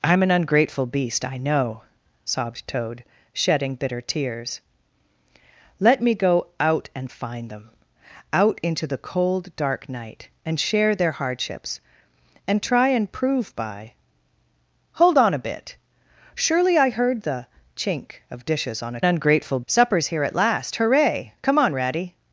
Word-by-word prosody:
"I'm 175 Hz, +5 st, +5 dB
an 185 Hz, -, +3 dB
ungrateful 150 Hz, -6 st, +2 dB
beast, 125 Hz, -2 st, -2 dB
I 130 Hz, +1 st, -5 dB
know," 130 Hz, -5 st, -1 dB, 0.4 s
sobbed 115 Hz, 0 st, -4 dB
Toad, 120 Hz, +1 st, -6 dB, 0.3 s
shedding 135 Hz, -2 st, +1 dB
bitter 125 Hz, -2 st, -5 dB
tears. 120 Hz, -3 st, -4 dB, 1.2 s
"Let 235 Hz, +6 st, +5 dB
me 240 Hz, -1 st, +3 dB
go 180 Hz, -4 st, +2 dB
out 160 Hz, +1 st, +1 dB
and 130 Hz, -1 st, -8 dB
find 120 Hz, -1 st, -9 dB
them, 105 Hz, +1 st, -15 dB, 0.6 s
out 205 Hz, +3 st, +3 dB
into 165 Hz, -2 st, -2 dB
the 135 Hz, -2 st, -4 dB
cold, 180 Hz, +2 st, -2 dB
dark 140 Hz, -2 st, -3 dB
night, 120 Hz, -5 st, -11 dB
and 160 Hz, -1 st, -3 dB
share 215 Hz, +4 st, +3 dB
their 175 Hz, -4 st, +1 dB
hardships, 130 Hz, -4 st, -5 dB, 0.7 s
and 205 Hz, +1 st, +1 dB
try 245 Hz, 0 st, +4 dB
and 230 Hz, -8 st, +1 dB
prove 260 Hz, -4 st, -2 dB
by, 110 Hz, 0 st, -8 dB, 1.0 s
Hold 345 Hz, -2 st, +5 dB
on -, -, +6 dB
a -, -, -1 dB
bit! -, -, -9 dB, 0.6 s
Surely 360 Hz, -6 st, +3 dB
I 270 Hz, -3 st, +6 dB
heard 245 Hz, -1 st, -1 dB
the 125 Hz, -5 st, -5 dB, 0.3 s
chink -, -, -5 dB
of 120 Hz, -, -12 dB
dishes 145 Hz, -8 st, -2 dB
on 120 Hz, 0 st, -7 dB
a 120 Hz, -, -9 dB
ungrateful! 150 Hz, -6 st, +2 dB
Supper's 220 Hz, -11 st, +3 dB
here 155 Hz, -4 st, -2 dB
at -, -, -3 dB
last, 230 Hz, +2 st, +1 dB
hooray! 255 Hz, +6 st, +2 dB
Come 275 Hz, +2 st, +2 dB
on, 270 Hz, -, +4 dB
Ratty!" 160 Hz, +8 st, -3 dB
160 Hz, 150 wpm, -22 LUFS, 130-215 Hz, 1.2 s, on